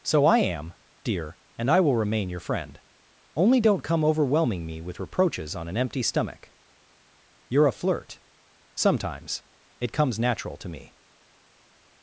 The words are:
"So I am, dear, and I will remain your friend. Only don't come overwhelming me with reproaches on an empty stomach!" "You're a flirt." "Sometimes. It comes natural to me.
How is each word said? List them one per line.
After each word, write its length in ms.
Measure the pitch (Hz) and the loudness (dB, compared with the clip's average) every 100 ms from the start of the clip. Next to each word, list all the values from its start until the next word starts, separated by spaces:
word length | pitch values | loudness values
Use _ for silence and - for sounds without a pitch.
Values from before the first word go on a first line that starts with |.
"So 220 | - 151 | 2 4
I 140 | 143 233 | 4 4
am, 340 | 127 80 80 - _ _ | 2 -2 -8 -12 _ _
dear, 340 | 127 95 78 - _ - | -4 -2 -4 -10 _ -4
and 120 | 120 | 2
I 100 | 170 | 2
will 160 | 165 | 4
remain 340 | 120 104 110 92 | 2 0 0 -2
your 100 | 90 | -6
friend. 400 | - 107 73 71 _ _ _ _ _ | -4 -4 -4 -14 _ _ _ _ _
Only 260 | - 202 254 | 0 4 4
don't 220 | 214 190 | 4 2
come 200 | - 165 | 0 2
overwhelming 640 | 156 156 139 147 147 92 | 2 2 2 2 2 0
me 160 | 80 80 | -4 -8
with 180 | 85 - | -8 -8
reproaches 560 | 92 - 185 - 78 | -6 0 0 0 -8
on 120 | 90 85 | -6 -4
an 100 | 101 | -2
empty 240 | 127 135 | -2 -2
stomach!" 520 | 117 156 104 - - _ _ _ _ _ _ _ _ _ _ | -2 -2 -4 -6 -20 _ _ _ _ _ _ _ _ _ _
"You're 180 | 131 147 | 2 2
a 60 | |
flirt." 460 | - 185 151 - - _ _ _ _ _ | 2 -2 -2 -6 -20 _ _ _ _ _
"Sometimes. 680 | - 202 135 87 69 73 - _ _ _ _ | 0 2 2 -2 -6 -10 -10 _ _ _ _
It 140 | 123 | -4
comes 240 | - 143 104 | 0 0 2
natural 400 | 120 113 90 73 | 0 0 -6 -8
to 120 | 90 | -10
me. 260 | 76 - _ _ _ _ _ _ _ _ _ _ _ | -10 -14 _ _ _ _ _ _ _ _ _ _ _